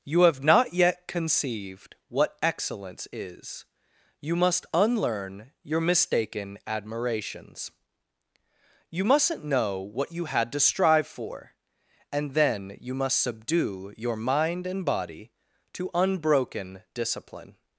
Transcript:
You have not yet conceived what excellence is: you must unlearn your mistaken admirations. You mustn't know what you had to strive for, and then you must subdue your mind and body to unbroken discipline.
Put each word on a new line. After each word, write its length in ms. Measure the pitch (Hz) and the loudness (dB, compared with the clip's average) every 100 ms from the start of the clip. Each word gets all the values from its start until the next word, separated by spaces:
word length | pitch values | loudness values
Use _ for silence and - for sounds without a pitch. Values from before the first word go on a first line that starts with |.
You 180 | - 165 | 2 6
have 220 | 175 135 | 6 6
not 300 | 143 185 254 | 6 6 6
yet 340 | 175 175 - - | 4 2 2 -6
conceived 880 | 175 160 - 139 110 98 95 - - _ | -4 0 0 0 -4 -6 -10 -18 -20 _
what 260 | 120 151 _ | 2 2 _
excellence 640 | 165 - - 107 95 92 - | -2 -2 -8 -6 -8 -10 -10
is: 540 | 120 95 90 - - - _ _ _ _ _ | -8 -8 -10 -14 -16 -18 _ _ _ _ _
you 140 | 147 | -2
must 300 | 170 180 170 - | 2 2 2 0
unlearn 760 | 165 220 240 139 104 95 98 123 _ | 2 4 2 0 -2 -6 -10 -16 _
your 200 | - 160 | -4 0
mistaken 760 | 165 175 - 123 110 107 98 98 | 2 0 2 0 0 -4 -6 -10
admirations. 1040 | - 110 104 113 120 110 - 87 85 95 - _ _ _ _ _ _ _ _ _ _ _ _ | -6 -6 -4 -4 -2 -2 -4 -12 -14 -14 -14 _ _ _ _ _ _ _ _ _ _ _ _
You 140 | 165 | -2
mustn't 400 | 196 285 - 285 | 2 4 2 -2
know 380 | 151 135 107 95 | 0 0 0 -2
what 300 | 98 113 - | -4 -4 -4
you 140 | 170 | -4
had 260 | 156 127 117 | -2 0 0
to 60 | 143 | 0
strive 460 | - - 170 156 | 0 4 4 4
for, 460 | 151 - 107 - - _ _ _ _ _ _ | 2 -8 -8 -8 -14 _ _ _ _ _ _
and 220 | 147 147 | -4 -2
then 440 | 139 147 104 98 - | 2 2 2 -6 -10
you 160 | 123 | -6
must 260 | 131 131 - | -2 -2 0
subdue 720 | 127 110 110 170 123 95 98 110 | -2 -4 -2 0 0 -4 -10 -6
your 180 | 117 | -4
mind 500 | 110 117 143 160 175 | -2 0 0 0 -2
and 200 | 180 190 | -4 -4
body 460 | 160 104 90 82 110 _ _ _ _ | 0 -2 -2 -10 -16 _ _ _ _
to 180 | - 185 | -8 -4
unbroken 880 | 175 190 190 156 143 127 107 92 95 _ | 0 2 2 2 2 2 -6 -8 -12 _
discipline. 640 | - 117 - - 87 87 98 _ | -6 -4 -4 -8 -16 -16 -20 _